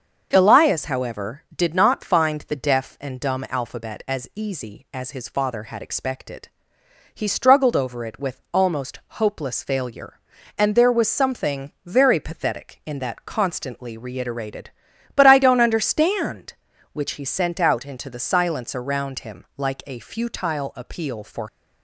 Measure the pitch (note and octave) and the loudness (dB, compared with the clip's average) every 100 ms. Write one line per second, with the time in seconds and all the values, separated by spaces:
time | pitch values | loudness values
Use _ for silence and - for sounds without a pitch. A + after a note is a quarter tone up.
0 | _ _ _ F#3+ F#3+ B3+ D#4+ E3 - C3 | _ _ _ 4 8 8 6 2 -2 -4
1 | B2 G#2+ G2+ C#3 _ - E3+ E3+ G#3+ C4 | -2 -4 -6 -8 _ -2 0 4 4 2
2 | - F3 D#3 D3+ - D3+ D3 C3 - _ | 0 2 2 -2 -6 -4 0 0 0 _
3 | C#3+ B2+ C#3 C3 B2 B2+ A#2+ A#2+ A2 G#2+ | -10 -4 -4 -4 -4 -4 -4 -8 -8 -10
4 | - C3+ B2+ - G#3+ F3 A2 A2+ _ C3+ | -6 -6 -6 -8 -6 -6 -10 -14 _ -10
5 | B2+ C3 - - C3+ A#2 A2 A2 - - | -8 -10 -6 -4 -2 -4 -8 -10 -8 -6
6 | C3 C3 - - - _ _ _ _ _ | -6 -6 -10 -14 -16 _ _ _ _ _
7 | _ - G#3 - B3+ C4+ B3+ D#3 C3 A#2+ | _ -8 -6 0 6 6 6 2 -2 -6
8 | A2+ - C3+ - _ F#3+ F#3 D#3 C3 - | -8 -4 -6 -6 _ 0 2 0 -6 -12
9 | _ - G#3+ - C#3+ - - C3+ B2+ A#2 | _ -2 -2 0 -6 -6 -4 -4 -4 -8
10 | - _ _ _ - - G#3+ G#3+ B3 A#3 | -16 _ _ _ -16 0 2 6 4 4
11 | A3 - C4+ B3+ D#3 C#3 C#3 _ F3 G#3 | 0 0 0 0 -4 -4 -8 _ -2 2
12 | C4+ F3 - E3 B2 - - - - C#3+ | 4 2 -2 -4 -4 -4 -12 -16 -8 -6
13 | B2 - - - F#3 - C3+ A2+ B2 A2+ | -6 -8 -6 0 0 -2 -10 -8 -10 -8
14 | B2 B2+ B2 A#2 A2 G#2 - _ _ _ | -8 -6 -4 -4 -6 -10 -14 _ _ _
15 | _ - C4+ C4+ C4 B3+ A#3+ A3 - - | _ 6 8 8 6 4 4 2 0 2
16 | E4 G#4 A#3+ G#2+ - - _ _ _ D3+ | 2 2 -4 -6 -14 -20 _ _ _ -6
17 | C#3+ - C3+ - F3 E3+ E3 A#2+ C#3 C3 | -6 -6 -8 -2 -2 2 2 2 -2 -12
18 | - A#2+ - F3+ F3 D3 A#2+ C3 B2+ C#3 | -10 -10 0 0 2 -2 -6 -6 -4 -2
19 | C#3 B2+ A#2 F#2+ - - C#3 C3+ - B2 | -4 -8 -12 -14 -16 -4 -4 -4 -10 -12
20 | - - A#3 - F3 D3+ C#3 - B2 - | -10 -6 -6 -4 -2 -2 -4 -8 -10 -6
21 | D3+ A2 G#2 - A2 _ _ _ | -4 -6 -8 -8 -8 _ _ _